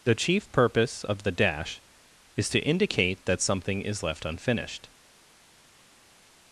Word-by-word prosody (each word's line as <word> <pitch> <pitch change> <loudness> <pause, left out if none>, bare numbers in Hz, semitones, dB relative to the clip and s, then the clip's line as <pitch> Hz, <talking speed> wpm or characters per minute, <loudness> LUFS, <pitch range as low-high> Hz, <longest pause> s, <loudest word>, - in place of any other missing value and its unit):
The 115 -2 +4
chief 180 - +1
purpose 115 -2 +3
of 100 -1 -4
the 100 - -1
dash 85 - 0 0.5
is - - 0
to - - +4
indicate 140 - +1
that 90 - +1
something 100 0 0
is 105 0 -5
left 80 - -4
unfinished. - - -4
105 Hz, 130 wpm, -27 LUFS, 95-125 Hz, 0.5 s, The